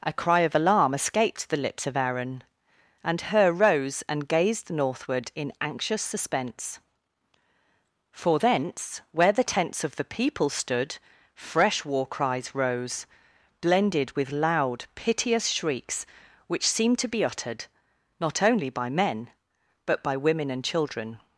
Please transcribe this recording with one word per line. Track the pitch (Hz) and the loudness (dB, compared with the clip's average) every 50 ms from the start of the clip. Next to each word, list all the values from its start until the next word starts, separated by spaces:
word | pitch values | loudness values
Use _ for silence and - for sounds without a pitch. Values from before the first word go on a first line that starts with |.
| - | -4
A | 160 - | -4 -6
cry | - - 170 170 175 | -2 0 4 4 4
of | 170 156 - | 4 4 4
alarm | 151 160 180 208 202 160 131 139 | 4 4 6 6 6 6 4 2
escaped | 135 - - - 208 226 - - - - _ | 0 -2 -2 2 2 0 0 -2 -8 -6 _
the | 160 147 | -2 -2
lips | 135 113 - - - | -2 -4 -4 -4 -6
of | 143 127 | -2 0
Aaron, | 139 131 127 127 123 123 127 131 127 - _ _ _ _ _ _ _ _ _ _ _ - | 0 0 0 0 -2 -4 -6 -8 -10 -12 _ _ _ _ _ _ _ _ _ _ _ -4
and | 160 170 165 | -2 -2 -2
Hur | - - 175 214 202 175 | -4 2 4 6 6 6
rose | 170 175 214 214 170 143 135 135 135 - - - | 6 6 6 6 6 4 0 -2 -4 -6 -6 -4
and | 151 147 139 | -4 -4 -2
gazed | - 160 165 175 214 226 - - - | 0 2 2 4 2 0 -2 -6 -4
northward | 175 151 143 131 127 - - - 131 127 120 - _ | -2 0 0 0 -2 -6 -6 -4 -4 -4 -4 -6 _
in | 151 147 139 - _ | -6 -8 -8 -6 _
anxious | 151 151 127 - - - 220 214 | -6 -6 -6 -6 -4 -4 -2 -2
suspense | - - - 202 - - - 135 127 123 - - - - - - _ _ _ _ _ _ _ _ _ _ _ _ _ _ _ _ _ _ _ _ _ _ _ _ _ _ | -2 -6 -4 -6 -4 -2 -2 -4 -4 -4 -10 -10 -12 -12 -12 -14 _ _ _ _ _ _ _ _ _ _ _ _ _ _ _ _ _ _ _ _ _ _ _ _ _ _
for | _ - - 175 160 | _ -2 2 2 2
thence, | 147 214 240 240 147 139 175 - - - - - - _ _ | 4 4 4 4 2 0 -2 -6 -10 -12 -10 -12 -14 _ _
where | - 160 175 190 | 2 4 4 6
the | 208 254 254 | 6 4 0
tents | - - 202 170 - - - - | 2 0 0 0 -2 -4 -6 -6
of | 147 - | -6 -4
the | - - | -6 -8
people | _ - - 240 294 _ - 156 143 | _ -4 -2 -2 -2 _ 0 -2 -2
stood, | - - - - 131 120 135 151 - - _ _ _ _ _ _ _ | 0 -4 -4 -2 -2 -2 -2 -4 -8 -16 _ _ _ _ _ _ _
fresh | - - - - 160 180 214 - - - | -20 -16 -2 4 4 4 4 2 -2 -4
war | 151 139 135 131 | -2 -2 -2 -2
cries | - - - 143 131 127 127 123 - - | -4 -4 -2 -2 -2 -2 -4 -6 -6 -2
rose, | 135 131 127 123 123 123 120 - - - _ _ _ _ _ _ _ _ _ _ _ | 0 0 0 0 -2 -4 -6 -8 -10 -12 _ _ _ _ _ _ _ _ _ _ _
blended | - 170 180 190 202 208 175 151 135 - - | 0 2 4 4 2 2 2 0 -2 -2 -2
with | 147 139 127 | -4 -4 -2
loud, | 143 147 156 160 170 160 139 127 123 - - _ _ | -2 0 0 2 2 2 0 0 -4 -8 -12 _ _
piteous | - - 233 226 - - 247 226 226 - - | -6 -2 -2 -2 0 0 0 0 0 0 -2
shrieks | - - - 160 135 120 _ - - - - _ - - - - _ _ _ | -4 -2 -2 -2 -4 -4 _ -8 -10 -10 -10 _ -20 -20 -20 -20 _ _ _
which | _ 170 - - | _ -4 -2 -2
seemed | - - - 220 233 247 | -2 0 2 2 2 2
to | - - 233 | 0 0 -4
be | 240 226 | -2 -2
uttered, | 170 123 - - - 123 113 - - _ _ _ _ _ _ _ _ _ _ _ | -2 -2 -2 -6 -8 -8 -8 -10 -12 _ _ _ _ _ _ _ _ _ _ _
not | 170 156 - - | -4 -2 0 2
only | 190 220 254 208 147 131 | 2 4 4 2 -2 -4
by | - 127 123 123 | -4 -4 -4 -2
men, | 135 170 202 175 117 110 117 - _ _ _ _ _ _ _ _ _ _ _ | 0 0 0 0 -2 -4 -10 -12 _ _ _ _ _ _ _ _ _ _ _
but | - 165 - | -2 -2 -2
by | - 143 135 | 0 -4 -4
women | 135 139 160 160 160 147 135 | 2 2 2 2 2 -2 -4
and | 127 127 127 | -4 -4 -6
children. | - - 170 151 139 - 117 110 110 113 110 _ _ _ | -2 -2 -2 -2 -2 -4 -8 -8 -8 -12 -16 _ _ _